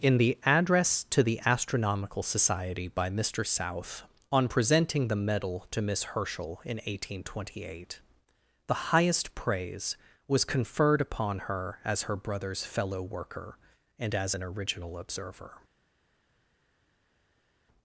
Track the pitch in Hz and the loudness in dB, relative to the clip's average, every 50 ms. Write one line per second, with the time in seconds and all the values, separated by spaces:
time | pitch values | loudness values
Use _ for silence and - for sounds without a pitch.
0 | - 135 127 120 120 120 117 - - 135 143 160 180 175 180 180 175 - - - | 6 6 6 8 6 6 4 2 4 6 6 6 6 6 4 4 4 2 0 -2
1 | - _ - 147 127 113 117 - - 117 123 117 - - - 123 110 101 101 101 | -2 _ 4 4 4 4 2 2 2 2 2 2 2 0 0 2 2 2 2 0
2 | 98 98 - 104 92 - - 107 - - 98 92 92 92 90 92 92 90 - 90 | -2 -4 -4 -6 -4 -2 0 2 2 2 2 0 -2 -4 -4 -4 -4 -4 -2 -2
3 | 90 92 95 107 110 - - - 110 - - - 82 87 87 90 - - - - | -2 0 0 0 -2 -2 -2 -2 -2 -2 -2 -2 -2 -2 -4 -6 -8 -8 -12 -14
4 | - - _ _ _ _ - 131 131 120 - 131 113 113 151 160 165 - - 147 | -16 -18 _ _ _ _ 2 4 4 4 2 2 4 6 4 4 4 2 0 0
5 | 127 113 107 101 101 104 107 101 - 92 90 90 - - - 117 104 101 101 - | 0 2 0 0 2 0 0 0 -2 -2 -4 -6 -8 -4 -4 -2 0 0 -2 -2
6 | - - - 110 98 - - - 85 78 87 - - - 120 110 - 117 101 98 | -4 -4 -4 -4 -4 -2 -4 -6 -6 -8 -8 -10 -8 -8 -8 -6 -6 -6 -6 -6
7 | - - 101 92 87 - - 107 98 - - 101 92 87 82 85 90 _ - - | -6 -8 -8 -8 -8 -8 -8 -8 -8 -8 -8 -10 -10 -10 -10 -12 -12 _ -16 -16
8 | - _ _ _ _ _ _ _ _ _ _ _ _ - - - - - - 165 | -16 _ _ _ _ _ _ _ _ _ _ _ _ -2 -2 -2 0 4 4 4
9 | 175 180 170 - - - _ - - 120 101 92 92 95 95 - - - - _ | 4 4 2 0 -2 -6 _ -4 -2 0 0 0 -2 -6 -8 -8 -8 -8 -8 _
10 | _ - _ _ _ - 135 127 - - - 135 117 - - - 151 147 151 143 | _ -20 _ _ _ 0 2 2 2 2 0 -2 -2 -2 0 2 4 4 4 4
11 | - - - - 113 104 101 95 - - 98 92 92 92 - - - 110 104 - | 2 -2 -2 -4 -2 -2 -2 -4 -4 -4 -4 -4 -4 -6 -8 -6 -4 -2 -2 -2
12 | - - 107 98 - 113 101 101 95 95 92 - - - - 117 101 98 95 92 | -2 -2 -4 -4 -2 -4 -4 -4 -4 -6 -6 -6 -8 -4 -2 -2 -2 -2 -2 -4
13 | 92 92 92 90 87 - - - 87 101 - _ _ _ _ _ _ _ _ - | -6 -6 -6 -8 -8 -8 -10 -10 -10 -12 -16 _ _ _ _ _ _ _ _ -6
14 | 123 110 107 98 98 98 95 92 90 90 92 104 98 - - - 87 85 87 87 | -4 -2 0 0 0 -2 -2 -4 -4 -6 -6 -6 -8 -8 -8 -10 -10 -8 -8 -10
15 | 87 - - 98 95 92 - - 92 - - - - _ _ _ _ _ _ _ | -10 -8 -8 -8 -8 -10 -12 -14 -18 -18 -18 -20 -20 _ _ _ _ _ _ _
16 | _ _ _ _ _ _ _ _ _ _ _ _ _ _ _ _ _ _ _ _ | _ _ _ _ _ _ _ _ _ _ _ _ _ _ _ _ _ _ _ _
17 | _ _ _ _ _ _ _ _ _ _ _ _ _ _ _ _ | _ _ _ _ _ _ _ _ _ _ _ _ _ _ _ _